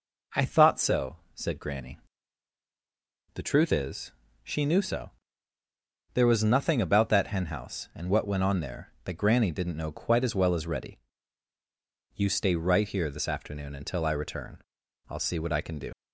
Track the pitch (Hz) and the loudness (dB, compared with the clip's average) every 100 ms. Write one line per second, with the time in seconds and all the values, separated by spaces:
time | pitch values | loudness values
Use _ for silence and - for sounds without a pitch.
0 | _ _ _ 139 131 - 156 - - 87 | _ _ _ -2 0 6 6 4 0 0
1 | 65 - _ - - 78 76 69 62 - | -2 -10 _ -8 -6 -4 -6 -6 -8 -16
2 | _ _ _ _ _ _ _ _ _ _ | _ _ _ _ _ _ _ _ _ _
3 | _ _ _ - - 143 165 78 67 - | _ _ _ -10 2 2 4 0 0 -8
4 | - _ _ _ - - 143 175 208 65 | -14 _ _ _ -8 -2 2 2 0 -6
5 | - _ _ _ _ _ _ _ _ _ | -8 _ _ _ _ _ _ _ _ _
6 | _ - 120 110 107 127 - 147 87 101 | _ 2 4 4 4 4 2 0 4 4
7 | 113 101 - 98 85 71 - - - - | 4 2 2 -2 -2 -6 -8 -14 -14 -8
8 | 87 104 101 95 95 95 73 58 - _ | 0 0 2 0 2 0 -2 -8 -14 _
9 | - 87 104 120 101 78 90 78 78 - | -8 0 2 4 2 0 -4 -2 -6 -6
10 | - 117 123 98 92 85 82 73 - - | 0 0 2 2 2 2 -2 -4 -6 -18
11 | _ _ _ _ _ _ _ _ _ _ | _ _ _ _ _ _ _ _ _ _
12 | _ - 101 - 98 85 85 90 104 98 | _ -2 -2 2 0 2 2 2 2 -2
13 | 78 73 - 73 - 73 71 69 - 90 | -2 -4 -6 -6 -6 -8 -8 -8 -6 -2
14 | 80 76 73 71 53 - _ _ _ _ | 0 -2 -4 -8 -10 -16 _ _ _ _
15 | - 73 - 85 78 76 - 76 65 - | -10 -6 -4 -2 0 -2 -2 -8 -8 -12
16 | _ | _